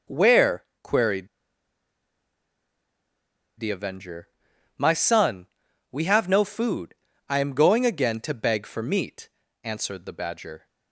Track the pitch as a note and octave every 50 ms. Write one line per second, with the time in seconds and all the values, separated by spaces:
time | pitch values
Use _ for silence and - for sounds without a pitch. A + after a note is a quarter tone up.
0 | _ _ C3 C#3+ F#3 A#3 B3 G#3 C3+ G2+ F2 F2+ _ _ _ _ _ - - C3
1 | A#2 A2 G2 F#2+ F#2 - _ _ _ _ _ _ _ _ _ _ _ _ _ _
2 | _ _ _ _ _ _ _ _ _ _ _ _ _ _ _ _ _ _ _ _
3 | _ _ _ _ _ _ _ _ _ _ _ - A2+ G#2+ G2+ F2+ G2 G2 F#2+ F#2+
4 | F#2 F2+ E2+ E2+ F2 _ _ _ _ _ _ _ _ _ _ - C3 D#3 E3 -
5 | - - A#3 A3+ F#3+ C3+ G2+ F#2 F2+ _ _ _ _ _ _ _ _ _ - C#3+
6 | D#3+ F3+ G3+ A3 F#3+ F3+ F#3+ G#3 G#3 - - - A#3 A#3+ E3+ G#2+ E2+ - - _
7 | _ _ _ _ _ _ C#3+ C#3+ C#3 C#3+ C3 C3 D3+ F3 G#3+ A#3+ B3+ A#3+ F#3 C#3+
8 | C3+ A#2 A2+ A2+ - - C#3+ A2+ - A#2 A2+ G#2+ G#2+ - - A#2 A2 C3 F#3+ G3
9 | B2 D#2+ _ - - _ _ _ _ _ _ _ - A2+ A2 G#2+ - - G2 F#2
10 | F#2 G2 E2+ E2 F2+ E2+ F2 - - E2 D#2 D#2 _ _ _ _ _ _